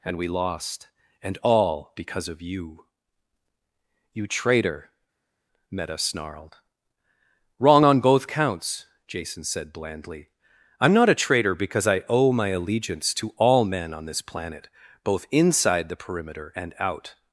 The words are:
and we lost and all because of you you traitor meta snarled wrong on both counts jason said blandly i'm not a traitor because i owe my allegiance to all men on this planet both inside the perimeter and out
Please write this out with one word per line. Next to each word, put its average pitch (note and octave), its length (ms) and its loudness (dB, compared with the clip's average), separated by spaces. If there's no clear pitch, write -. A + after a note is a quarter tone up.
and F2+ 140 -6
we F2 100 -4
lost F2+ 600 -6
and G2 200 -8
all G2 520 2
because E2+ 320 -8
of E2 140 -12
you E2+ 460 -10
you G#2+ 140 -4
traitor G2+ 640 0
meta E2 280 -8
snarled D#2 580 -10
wrong D3 260 8
on C#3 160 6
both B2+ 300 4
counts B2+ 560 -4
jason E2 340 -10
said D#2 300 -8
blandly D#2 560 -14
i'm D3+ 140 4
not A3+ 160 6
a E3 60 4
traitor A2 400 2
because G2 300 -2
i F#2+ 220 2
owe C3 240 4
my A2+ 180 0
allegiance F#2 680 -4
to - 200 -8
all B2 300 4
men F2+ 280 -6
on D#2+ 120 -12
this D#2 160 -8
planet E2 480 -12
both G2 280 -2
inside A2 580 2
the F2 80 -8
perimeter D#2 580 -12
and F2 240 -10
out F#2 360 -6